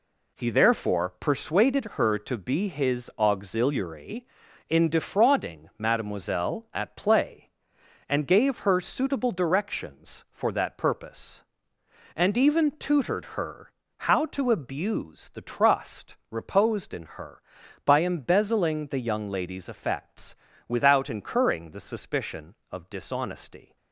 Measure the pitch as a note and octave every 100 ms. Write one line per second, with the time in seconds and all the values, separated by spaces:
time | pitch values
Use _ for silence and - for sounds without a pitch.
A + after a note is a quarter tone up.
0 | _ _ _ _ A#2 A2 G3 A#3+ A2 F2+
1 | F2+ _ - C3+ - E3 C4 C4+ A3 -
2 | A2+ G#2 - A#2 F#2 D3 G#3 D3 C3 B2
3 | - - G#2+ G2+ G2 A2 B2+ C#3+ F2 D#2
4 | D#2 A#3+ _ _ - - _ E3 E3 E3
5 | - F#3+ A#3+ C#4 G2+ D#2+ D#2 _ A2 A2+
6 | G#2 G#2 F#2+ F2+ F2+ F#3+ - F#2+ G#2 -
7 | G3+ G#3+ E2 E2+ _ _ _ _ _ _
8 | _ C#3+ C#3 F#3+ C#4 - G3+ F3+ - -
9 | C4 A#3 B3 F#3 F3 F#3 - - D#2+ C#2
10 | E2 - _ _ A#2+ G2 F2 - D3+ A#2+
11 | D#2 - - - _ _ _ _ _ _
12 | - - F3+ G#3 C#4 D4+ D#4 - - D4
13 | G3+ F#2+ - - E2 C#2+ - _ _ _
14 | - G3+ D4+ - B3 G3+ B2+ C#3 G3 F#3
15 | E2 D#2 - - - - G#3+ D#3 - -
16 | - - _ A2+ - F#3+ A3 G#3 - F2+
17 | E2 - D#2 - _ - - - - D3
18 | F3+ F3 B2 F#3 G#3 A3 E3 D#3 D3 C3+
19 | A2+ G#2+ G#2 G2 F2+ F#2 G#2 A2 B2+ E2+
20 | _ - - - _ _ _ A#2+ C#3 C#3
21 | - A2 - A#3+ B3 E2+ E2 G2 - A#2
22 | - C#3 - D#2+ D#2 _ _ F#2 E2+ G2
23 | - C3 A#2 D#2+ - D#2 - _ _